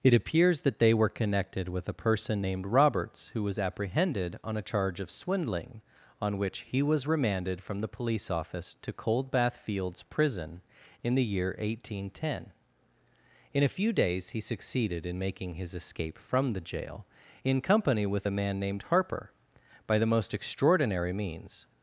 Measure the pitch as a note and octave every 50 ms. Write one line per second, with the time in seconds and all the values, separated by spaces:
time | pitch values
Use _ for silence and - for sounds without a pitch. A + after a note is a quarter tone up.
0 | - C3 A#2+ A2+ - - - D#3+ F3 F3+ E3+ C#3+ - C#3+ A2 _ A#2 A2+ A2+ A2
1 | A2 G2+ - - A#2 G#2 G2+ G2 F#2 _ - F#2+ F2+ F2+ F2+ F2+ - - F#2 -
2 | - A2+ A2+ G#2 - - A2 G2+ G2 F#2+ F#2+ F#2 F#2+ G2 A2 C3 D3 D3 G#2+ F#2+
3 | F2 G#2 - - - - - A2+ G#2 G2+ F#2+ G#2 G2 F#2 - - G2+ F#2+ F2 C#3
4 | F3+ F#3+ C3 G2+ F2+ F2 E2+ - - A2 A2 G#2+ G2+ - - G#2 G2 F#2+ F2 F#2+
5 | F#2+ - - - - F3 F#3+ F#3+ E3+ A#2+ F#2+ E2+ - - - A2 _ _ _ _
6 | - - _ _ G#2 G#2 G2+ G2 G2+ F#2+ - - - - - C3 C#3+ C#3+ D#3 D3
7 | B2+ C#3+ D#3+ D#3 C3+ G#2+ G2 F#2 F2+ F#2 F#2 F2 - - G2+ G2+ A2 G#2 - -
8 | A#2+ A#2 A2+ G#2+ - - F#2 E2 D#2 - - F2 F2 - - _ - - - -
9 | - A#2 A2 B2 C3+ C3 - B2+ A#2+ A#2+ - - - - G#2 F#2+ F#2 F#2 F2 -
10 | - _ - - D#3 D3 A#2 F#2 D#2 D#2+ E2 F2+ _ _ _ - - - - _
11 | - A#2+ B2 C3+ B2+ G#2+ G2+ F#2+ F2+ F#2 - - G#2+ G#2+ A2+ A2+ - - G#2+ G2
12 | G2 F#2+ - - - D#3+ B2 F#2 - G2 - _ _ _ _ _ _ _ _ _
13 | _ _ _ _ _ _ _ _ _ _ _ C#3+ C#3+ C3 - - G3+ A3+ G#3 D3+
14 | G#2+ F2+ F2 F#2+ - - - A2+ - - A#2 - - - - C3 A#2 F#2+ F2 E2+
15 | D#2+ F2+ F2+ F#2 F#2+ G2 F#2+ - F#2+ F2+ E2+ E2+ F#2 E2+ F2+ F2 - - - -
16 | E2 D#2+ - - - - - B2+ C#3 C3 G#2 F#2 E2 - - D#2 D2+ D2+ D#2+ -
17 | - _ _ - - - - - _ C3+ C3 C3+ - - G3+ A3 - D3+ A#2+ G#2+
18 | G#2 G2 G2+ G2+ - G2+ G2 G2+ G2+ G2+ G2 G2 G2 G2 G2 G2+ - - F3 F#3
19 | F3+ - - - - - _ _ _ _ _ _ _ _ - - _ - A2 G#2+
20 | A2 A2+ A2+ A2+ G#2 - - G2+ - - - - C3+ D3+ F#3 E3+ D3 A2 G2 F2+
21 | F2 F2+ F#2 G2+ G#2 F2+ D#2+ F2 E2+ E2 - - - _ _ _